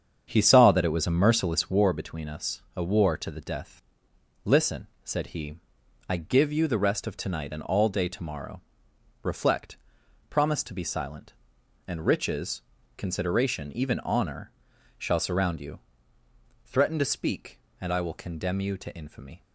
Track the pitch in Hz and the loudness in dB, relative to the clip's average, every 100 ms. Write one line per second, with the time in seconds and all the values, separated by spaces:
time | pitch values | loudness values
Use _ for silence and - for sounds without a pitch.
0 | _ _ - 110 - 127 117 90 85 80 | _ _ 0 2 8 10 10 8 2 0
1 | 85 85 101 110 87 80 - 95 101 78 | 0 4 4 4 0 -2 0 2 2 0
2 | - 80 76 76 - - _ - 87 107 | -6 -8 -8 -8 -10 -10 _ -6 0 4
3 | 98 78 - 78 76 76 - - _ _ | 4 2 -6 -8 -6 -6 -8 -20 _ _
4 | _ _ _ _ 98 147 - 76 - _ | _ _ _ _ 2 2 2 -6 -12 _
5 | - - 76 82 73 78 _ _ _ _ | -8 -6 -4 -6 -8 -10 _ _ _ _
6 | - 90 80 127 147 151 156 113 101 101 | -6 -6 2 2 4 0 0 2 2 0
7 | - - 101 82 73 78 - 98 107 98 | -6 -6 -4 -4 -4 -8 0 2 2 2
8 | 90 - 80 73 76 80 _ _ _ _ | -2 -4 -8 -6 -8 -12 _ _ _ _
9 | _ _ 95 - 139 90 - - _ _ | _ _ -6 0 0 0 -6 -20 _ _
10 | _ _ _ - 151 151 - 90 85 - | _ _ _ 0 0 -2 -4 -6 -6 -4
11 | 71 76 - _ _ _ _ _ - 85 | -6 -8 -16 _ _ _ _ _ -8 -2
12 | 87 156 - 76 90 - _ _ _ - | 2 2 0 -4 -4 -10 _ _ _ -8
13 | 95 90 87 101 131 - 71 87 135 92 | -4 -2 0 2 0 -4 -8 -4 -2 -2
14 | - 113 87 71 101 _ _ _ _ _ | 0 -2 -2 -6 -12 _ _ _ _ _
15 | - 85 - 90 90 80 71 - _ _ | -2 0 0 0 0 -2 -8 -12 _ _
16 | _ _ _ _ _ _ _ 135 147 156 | _ _ _ _ _ _ _ 0 2 0
17 | 139 - 151 95 - - _ _ 90 90 | -2 -2 -4 -4 -10 -20 _ _ -2 0
18 | 87 80 90 80 90 95 98 95 - 82 | -2 -6 -8 -4 -2 -2 -2 -4 -8 -10
19 | 76 - 67 90 _ | -12 -14 -16 -16 _